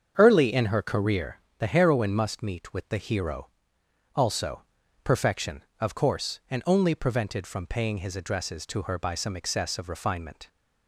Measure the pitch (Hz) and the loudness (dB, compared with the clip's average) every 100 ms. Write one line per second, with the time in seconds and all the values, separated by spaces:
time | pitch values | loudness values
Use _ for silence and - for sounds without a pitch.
0 | _ - 220 196 123 127 113 104 - 104 | _ 8 8 8 6 2 2 0 0 0
1 | 101 98 71 - _ _ 113 156 180 135 | 2 0 -2 -12 _ _ 0 4 6 4
2 | 101 104 107 - 107 87 - 95 - 104 | 2 0 -2 -4 -6 -8 -6 -8 -4 -8
3 | - 107 82 67 - _ _ _ _ _ | -2 -2 -2 -6 -10 _ _ _ _ _
4 | _ - 117 - 78 62 _ _ _ _ | _ 0 0 0 -6 -8 _ _ _ _
5 | - 127 120 95 - 73 _ _ 110 - | 0 2 2 -2 -8 -10 _ _ -6 0
6 | 143 90 - - _ 127 175 196 180 156 | -2 0 -6 -10 _ -4 2 2 2 0
7 | 135 117 104 104 92 101 90 117 110 104 | -2 -2 -2 -6 -6 -10 -6 -2 -2 -2
8 | 92 92 87 95 - 82 - 110 90 90 | -6 -8 -4 -4 -4 -10 -6 -6 -4 -4
9 | 90 85 110 90 - 107 87 - 90 85 | -4 -4 -6 -6 -4 -4 -4 -6 -8 -6
10 | 110 90 80 - - _ _ _ | -4 -4 -8 -16 -20 _ _ _